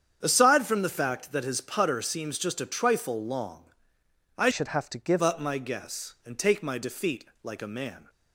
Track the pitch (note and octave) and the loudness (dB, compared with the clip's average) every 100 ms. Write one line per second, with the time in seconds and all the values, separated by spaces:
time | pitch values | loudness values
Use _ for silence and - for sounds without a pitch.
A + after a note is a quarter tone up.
0 | _ _ D#3+ - B3+ D4 A3+ G#3 F3+ - | _ _ 2 8 8 8 4 0 0 0
1 | C3+ B2+ - C#3+ B2+ B2 - - F#3 A#2+ | -2 -2 -4 -4 -2 -6 -4 0 2 2
2 | - E3 D#3 C3 F3+ - B2+ - A#3+ A3+ | -2 -4 -6 -4 -4 -4 -6 0 2 2
3 | - A2+ A2 C3 G2+ E2 E2+ _ _ _ | -2 -4 -4 -4 -4 -10 -20 _ _ _
4 | _ _ _ - A#3 - D3 D3+ - A#2+ | _ _ _ 2 2 2 -2 -2 -4 -8
5 | - F3 E3 E3 D3 C#3 B2+ A2+ G2 - | 0 4 4 2 -4 -4 -4 -8 -8 -10
6 | - - A#2+ A#2 G3+ G3+ D3 B2+ A#2+ - | -12 -16 -12 0 2 2 0 -4 -6 -4
7 | F#3 G#2+ - _ A#2 G#2+ G#2+ A2+ C3+ F#2 | -4 -4 -10 _ -10 -8 -8 -6 -8 -10
8 | - _ _ | -20 _ _